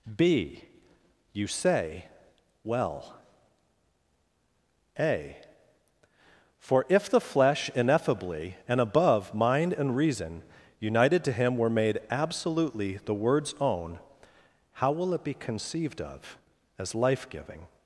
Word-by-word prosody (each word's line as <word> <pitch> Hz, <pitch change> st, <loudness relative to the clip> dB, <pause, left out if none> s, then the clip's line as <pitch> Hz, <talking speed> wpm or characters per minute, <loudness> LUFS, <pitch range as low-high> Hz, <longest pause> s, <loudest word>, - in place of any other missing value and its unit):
B. 165 Hz, -, +2 dB, 0.7 s
You 105 Hz, 0 st, -4 dB
say 155 Hz, -, -1 dB, 0.6 s
well. -, -, -4 dB, 1.8 s
A. -, -, -1 dB, 1.2 s
For 130 Hz, 0 st, +2 dB
if 200 Hz, +2 st, +4 dB
the 245 Hz, +1 st, +5 dB
flesh 140 Hz, -2 st, +3 dB
ineffably 95 Hz, -, 0 dB
and 125 Hz, +1 st, +1 dB
above 105 Hz, -3 st, +3 dB
mind 130 Hz, -, +2 dB
and 140 Hz, -4 st, -1 dB
reason 115 Hz, -, -1 dB, 0.4 s
united 120 Hz, +11 st, +3 dB
to 140 Hz, -, 0 dB
Him 125 Hz, 0 st, +1 dB
were 115 Hz, -1 st, +2 dB
made 110 Hz, -1 st, +1 dB
absolutely 155 Hz, -, -2 dB
the 105 Hz, -, -2 dB
Word's 140 Hz, +8 st, 0 dB
own, 85 Hz, -11 st, -2 dB, 0.7 s
how 130 Hz, +2 st, +1 dB
will 180 Hz, +4 st, -2 dB
it 165 Hz, 0 st, -4 dB
be 145 Hz, -3 st, -4 dB
conceived 135 Hz, +7 st, -6 dB
of 70 Hz, -2 st, -14 dB, 0.4 s
as 95 Hz, +2 st, -7 dB
life 130 Hz, +3 st, +1 dB
giving? -, -, -15 dB
125 Hz, 110 wpm, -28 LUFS, 105-155 Hz, 1.8 s, the